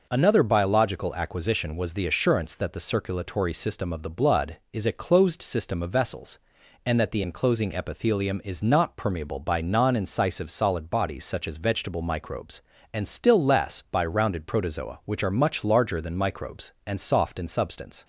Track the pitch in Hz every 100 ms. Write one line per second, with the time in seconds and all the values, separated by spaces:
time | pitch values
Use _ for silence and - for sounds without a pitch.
0 | _ 127 175 214 117 107 98 107 107 95
1 | 90 82 85 92 87 110 80 80 87 90
2 | 85 - 185 120 80 - 92 90 - 110
3 | - 90 87 - 90 82 110 92 87 82
4 | 82 82 143 95 71 - _ 117 107 -
5 | - 180 190 - - 117 - 87 87 120
6 | 120 - 62 - _ _ - _ 127 120
7 | 110 107 90 - 127 117 101 90 - 78
8 | 113 101 98 95 98 87 107 151 170 -
9 | 107 87 73 69 80 85 85 110 131 123
10 | 92 - 98 - 80 - 104 87 80 113
11 | 82 69 - - - 78 110 113 - 85
12 | 85 78 - 65 - - _ _ _ 110
13 | 101 - 240 220 135 127 65 - - 92
14 | 85 101 110 85 78 113 90 76 58 -
15 | - 107 98 101 151 - 107 110 120 85
16 | 82 87 98 - 67 - - _ - 101
17 | - 123 82 - 85 - 95 - 64 -